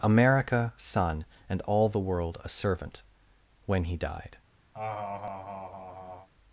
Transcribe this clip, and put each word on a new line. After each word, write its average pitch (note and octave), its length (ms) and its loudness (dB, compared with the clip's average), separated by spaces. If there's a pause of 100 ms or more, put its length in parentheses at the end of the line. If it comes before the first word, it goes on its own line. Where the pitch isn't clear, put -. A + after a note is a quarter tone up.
America, A#2+ 760 6
son, D#2+ 480 0 (220)
and F#2 140 -2
all G#2+ 260 4
the G#2 120 0
world F2 440 -2
a - 60 -8
servant, - 540 -4 (640)
when F#2+ 200 0
he E2+ 120 -4
died." - 400 -8 (2250)